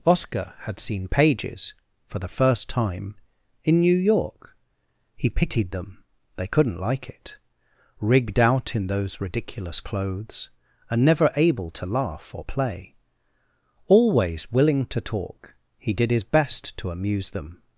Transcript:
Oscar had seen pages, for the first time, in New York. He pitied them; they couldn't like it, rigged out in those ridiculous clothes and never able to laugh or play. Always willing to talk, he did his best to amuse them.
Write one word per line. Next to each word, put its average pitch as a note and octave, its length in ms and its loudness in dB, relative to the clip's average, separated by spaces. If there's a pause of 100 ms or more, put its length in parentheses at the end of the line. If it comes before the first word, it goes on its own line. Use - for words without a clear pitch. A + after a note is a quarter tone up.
Oscar C#3+ 560 0
had - 180 -6
seen F#2 280 -2
pages, C3+ 640 0 (320)
for - 140 -8
the - 80 -6
first C3 400 2
time, G2 480 -4 (480)
in E3 160 4
New F3 160 4
York. F#3 640 -2 (580)
He B2 140 0
pitied G#2+ 420 0
them; F#2 320 -10 (320)
they F#2 120 -4
couldn't A#2 320 2
like A2+ 280 -4
it, - 300 -18 (640)
rigged A2+ 400 2
out A#2+ 360 2
in G2+ 120 0
those G2 340 -4
ridiculous F#2+ 580 -6
clothes G2 720 -6 (400)
and A#2+ 160 2
never D#3 320 4
able C3+ 340 0
to - 140 -8
laugh G2+ 480 -4
or - 120 -10
play. A#2 520 -6 (920)
Always D3 640 4
willing C#3 360 2
to - 140 -4
talk, - 540 -8 (220)
he - 160 -4
did A#2 180 0
his A#2 120 0
best - 540 -2
to F#2 140 -8
amuse G2 400 -4
them. D#2+ 300 -12 (160)